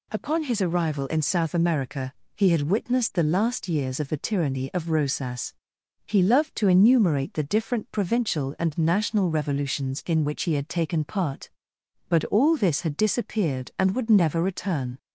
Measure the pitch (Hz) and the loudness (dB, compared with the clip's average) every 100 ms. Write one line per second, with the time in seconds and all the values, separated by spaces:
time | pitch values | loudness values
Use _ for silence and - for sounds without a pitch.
0 | _ 208 - 320 294 226 180 175 165 143 | _ -8 -2 -2 0 -2 0 0 0 -2
1 | 139 160 - 175 165 170 170 151 131 139 | -2 -2 0 -2 0 0 2 0 -2 -6
2 | 131 - - _ 196 165 143 202 - 254 | -8 -10 -20 _ 2 4 2 -2 0 -2
3 | 233 - 151 180 226 - - 156 131 131 | 0 0 0 2 0 -2 -2 -2 -2 -4
4 | 143 147 - 202 143 135 131 180 165 160 | -4 -4 -2 -2 0 -2 -4 -4 0 0
5 | 143 - 131 123 - _ _ _ _ _ | 0 -4 -6 -6 -10 _ _ _ _ _
6 | - 208 180 254 311 - 196 180 214 254 | 0 2 4 2 0 -2 2 6 6 4
7 | 190 143 135 - 147 214 - 233 - - | 2 0 -2 -4 -2 -2 -2 -4 -4 -4
8 | 180 240 226 156 135 - 165 156 160 190 | 0 -2 -2 -2 -4 -2 -2 0 2 2
9 | 208 208 180 156 147 139 139 - 131 135 | 0 0 0 0 0 -2 -2 -4 -4 -4
10 | - 160 147 151 - 147 143 175 165 160 | -2 0 0 -2 -2 -2 -2 -4 -2 -2
11 | 151 202 156 135 - _ _ _ _ _ | -2 -2 -2 -4 -14 _ _ _ _ _
12 | _ 165 - 202 294 320 190 147 160 147 | _ 0 2 2 4 4 2 0 -4 -2
13 | 214 - - 220 170 131 127 - 190 220 | -2 -2 -4 -2 0 -2 -6 -2 0 0
14 | 226 208 160 165 180 - 202 156 127 127 | 2 4 4 0 -2 -4 -4 -2 -4 -8
15 | _ | _